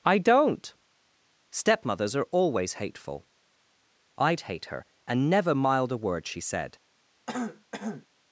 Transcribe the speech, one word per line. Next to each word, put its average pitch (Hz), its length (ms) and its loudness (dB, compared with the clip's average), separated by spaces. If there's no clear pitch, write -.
"I 185 140 6
don't! 247 560 4
stepmothers 107 640 0
are 139 160 0
always 135 420 0
hateful! - 540 -10
I'd 160 240 0
hate - 240 -10
her - 180 -10
and 127 220 2
never 175 260 2
mild 135 380 2
a 123 60 -4
word 92 280 -4
she - 140 -10
said. 80 380 -8